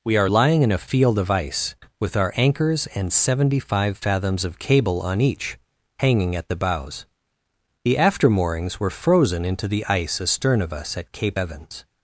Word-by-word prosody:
"We 110 -1 +1
are 100 -2 +3
lying 145 +9 +4
in 115 - +3
a 95 - 0
field 125 +3 +2
of 100 -1 -2
ice 95 -9 -1 0.2
with - - -4
our - - 0
anchors 150 +4 +2
and 95 -3 -4
seventy 135 +6 +3
five 100 -5 -2
fathoms 95 -2 -1
of 90 -1 -8
cable 105 -11 +2
on 95 +3 -3
each 130 - -1 0.4
hanging 105 -10 +1
at 85 - -8
the 90 - -3
bows. 80 -5 -4 0.8
The 125 +1 +2
after 195 -8 +4
moorings 90 -1 -2
were 95 -3 -2
frozen 145 - +2
into 95 +2 -3
the 105 +1 -3
ice 95 -2 -1
astern 115 +6 +2
of 80 - -6
us 75 -1 -7
at - - -10
Cape 100 -2 -3
Evans. 80 -4 -7
100 Hz, 185 wpm, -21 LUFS, 90-130 Hz, 0.8 s, lying